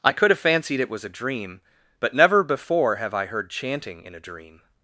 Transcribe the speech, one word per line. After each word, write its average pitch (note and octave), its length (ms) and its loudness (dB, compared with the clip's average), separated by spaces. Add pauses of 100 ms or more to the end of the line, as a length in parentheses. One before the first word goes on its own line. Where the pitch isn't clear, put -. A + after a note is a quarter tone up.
I - 100 4
could G#3 180 4
have F#3+ 80 4
fancied D#3+ 400 2
it B2+ 100 -2
was G#2+ 140 -6
a G2+ 60 -10
dream, G2+ 520 -8 (380)
but - 160 -2
never F#3 280 6
before C#3+ 520 0
have G#2 180 -6
I G2 140 -2
heard G#2+ 220 -6
chanting A#2+ 540 -8
in F2+ 140 -18
a E2 40 -16
dream. E2 420 -18 (220)